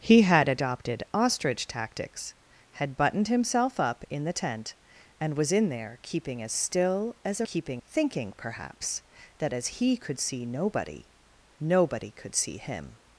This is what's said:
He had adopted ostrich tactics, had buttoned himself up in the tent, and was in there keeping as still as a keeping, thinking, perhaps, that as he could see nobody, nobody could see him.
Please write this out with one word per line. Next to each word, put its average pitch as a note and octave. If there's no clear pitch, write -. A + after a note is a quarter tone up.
He A3+
had D#3+
adopted B2+
ostrich G3+
tactics, -
had C#3
buttoned E3
himself B3
up B2
in D3
the E3
tent, A2+
and D#3
was D3
in G#3
there A#2
keeping C3+
as A2
still F#3
as G3+
a A3+
keeping, C#3
thinking, G#3+
perhaps, -
that D3+
as -
he B3
could C#3
see B2
nobody, A#2+
nobody D3+
could -
see -
him. F#2